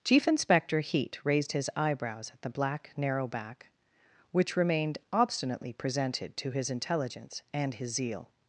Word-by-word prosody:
Chief 280 +5 +7
Inspector 175 - +5
Heat 150 -3 -1
raised 145 0 +3
his 140 -4 -1
eyebrows 120 -8 -2
at 130 - -29
the 135 - -5
black, 140 +4 -3
narrow 135 -2 0
back, 115 0 -9 0.6
which 180 0 +3
remained 160 -4 +2
obstinately 135 - +1
presented 130 0 -2
to 135 -2 -3
his 135 -1 -1
intelligence 130 +2 -3
and 140 -2 -1
his 120 +1 -6
zeal. 115 - -3
140 Hz, 150 wpm, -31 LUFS, 125-155 Hz, 0.6 s, Chief